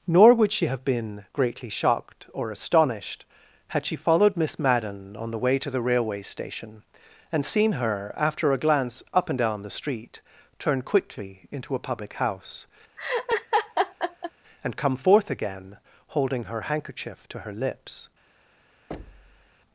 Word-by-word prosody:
Nor 195 +8 +11
would 220 -4 +4
she 185 - +2
have 135 -4 -4
been 110 -6 -2
greatly 125 -3 -1
shocked 105 - 0
or 110 - -4
astonished 120 - +1 0.4
had - - -2
she - - -1
followed 195 +5 +4
Miss 160 -3 0
Madden 105 -8 0
on 115 +2 -6
the 115 - -4
way 130 +3 +3
to 140 - -4
the 130 -2 -2
railway 115 -4 +1
station 110 +2 -8 0.5
and 150 -3 0
seen 215 +5 +3
her, 105 -5 -2
after 155 -1 +2
a 135 - +3
glance 135 -5 +1
up 185 - +3
and 130 - -1
down 110 -3 0
the 105 - -10
street, 120 +2 -6 0.4
turn 135 -3 +1
quickly 105 - -2
into 140 -3 -5
a - - -2
public - - -7
house, - - -4 2.0
and - - -4
come 140 -4 +1
forth 190 +11 +5
again 95 0 -6 0.3
holding 135 -5 -1
her 115 -1 -5
handkerchief 150 +3 -6
to - - -10
her - - -9
lips. - - -5
130 Hz, 145 wpm, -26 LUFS, 110-150 Hz, 2.0 s, Nor